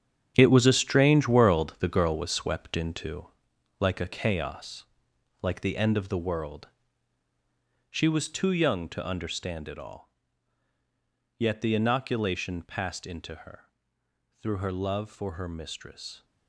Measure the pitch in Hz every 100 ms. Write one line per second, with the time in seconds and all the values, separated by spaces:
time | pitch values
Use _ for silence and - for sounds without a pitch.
0 | _ _ _ - 127 127 123 123 - 143
1 | 139 151 123 120 110 82 78 - 90 95
2 | 85 78 80 - - 80 - 87 82 82
3 | 80 80 - _ _ _ _ _ 95 92
4 | 87 - 113 90 69 - - - _ _
5 | _ _ _ _ 92 87 101 - 110 107
6 | 98 95 87 82 73 73 - _ _ _
7 | _ _ _ _ _ _ _ _ _ -
8 | 160 156 - - 190 180 156 95 82 -
9 | - 92 82 - 92 80 78 71 58 50
10 | _ _ _ _ _ _ _ _ _ _
11 | _ _ _ _ 113 107 113 107 113 127
12 | - 120 104 90 - 87 - - 92 -
13 | 90 85 - 80 - - _ _ _ _
14 | _ _ _ _ 113 101 98 92 98 101
15 | 107 - 101 80 87 82 78 - - -
16 | - - _ _